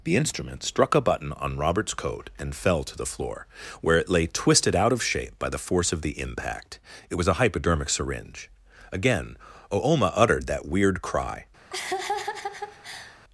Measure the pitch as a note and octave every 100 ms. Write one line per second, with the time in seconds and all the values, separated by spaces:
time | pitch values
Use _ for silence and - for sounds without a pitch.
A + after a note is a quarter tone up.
0 | - - D#3 - - B1+ - - C3 D3+
1 | A2 D#2+ C#2+ - C#2 C2+ D2+ F2+ - -
2 | C#2 - - - D2 C#2 G2 E2 C2+ -
3 | - - B1+ - - - - - - E2
4 | - F2 E2+ - - D3+ - F2 A2 B2
5 | - D2 A#1+ - C2 C#2 - F2+ E2+ D#2+
6 | D#2 C#2 C2 A#1+ - - - - - -
7 | - E2+ F2 F2 A#2+ E2+ F2 D#2+ C#2 -
8 | C2+ B1 G1+ - - - _ - - F#2+
9 | B2 G2+ A#1 A#1+ - - - G2+ C3 D#3+
10 | F#2 F#2 A#2 C#2 C2+ C#2+ C#2+ F#2+ G2 F#2
11 | - C#2 B1 - - - - - - F#4+
12 | F#4 G4+ F#4+ G4+ G4+ G4+ G4+ - - -
13 | - - -